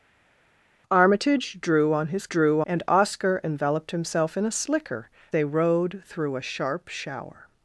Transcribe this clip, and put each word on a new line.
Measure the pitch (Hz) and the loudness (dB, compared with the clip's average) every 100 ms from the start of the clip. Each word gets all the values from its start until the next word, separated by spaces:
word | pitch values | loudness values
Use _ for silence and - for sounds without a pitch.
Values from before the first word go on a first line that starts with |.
| _ _ _ _ _ _ _ _ _ | _ _ _ _ _ _ _ _ _
Armitage | 190 185 202 285 285 - 180 | 6 6 6 2 0 -2 -8
drew | 170 156 151 | 0 2 4
on | 151 151 | 0 -2
his | 190 - | -6 -4
drew | - 151 151 151 | 2 4 2 0
and | 175 - | -2 2
Oscar | 180 202 - 190 185 | 4 4 0 -2 -2
enveloped | 160 147 143 156 156 | -4 -2 -2 -2 -4
himself | 170 165 170 160 190 | -6 -4 -2 -2 -2
in | 220 | -4
a | |
slicker | - - 302 - 113 - _ _ | -4 -2 -4 -4 -12 -12 _ _
they | 160 | -2
rode | 147 156 170 170 175 190 - | 0 0 2 2 0 -6 -14
through | 175 151 127 | -6 -4 -4
a | |
sharp | - - 139 175 - | -8 -6 -4 -4 -8
shower. | - 165 131 - - - _ | -12 -10 -10 -12 -18 -20 _